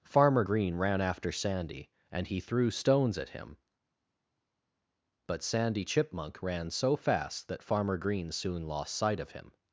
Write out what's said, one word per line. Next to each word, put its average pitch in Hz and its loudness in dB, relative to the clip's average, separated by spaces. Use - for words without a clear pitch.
Farmer 139 6
Green 98 2
ran 98 2
after 92 0
Sandy. 92 -4
And 90 -4
he 95 -2
threw 120 2
stones 135 2
at 67 -8
him. - -14
But 85 -4
Sandy 113 0
Chipmunk 85 -2
ran 87 -2
so 135 0
fast 80 -2
that - -8
Farmer 101 0
Green 90 -2
soon 87 -4
lost 76 -6
sight 107 0
of - -10
him. - -16